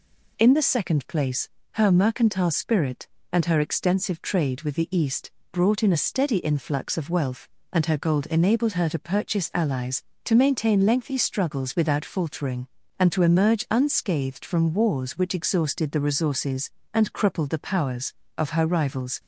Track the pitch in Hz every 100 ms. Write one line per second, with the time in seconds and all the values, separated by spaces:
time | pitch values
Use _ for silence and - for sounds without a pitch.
0 | _ _ _ - 233 285 - 240 - 151
1 | - 160 131 127 - - _ - 214 180
2 | 208 - 226 185 175 - - 214 135 127
3 | - - _ 180 170 160 151 - 180 185
4 | - 170 - 190 139 131 151 143 165 185
5 | 143 - - - _ 180 185 214 214 170
6 | - - 277 202 156 147 - 139 - -
7 | 147 175 135 127 - - _ 170 156 151
8 | 165 151 139 160 180 220 226 175 165 160
9 | - 202 - 208 - 185 151 131 123 131
10 | - - - 233 277 262 226 202 196 247
11 | - 262 - - 170 139 131 - 156 147
12 | - 190 165 - 139 123 123 - - _
13 | 180 196 170 175 208 226 - 226 285 -
14 | - 156 135 - - 170 165 170 226 139
15 | 131 - 185 175 - 180 156 - 151 151
16 | 147 143 156 135 139 131 - - - 226
17 | 214 - 202 - 143 156 - 190 139 123
18 | - - - - 151 160 160 175 143 135
19 | 127 -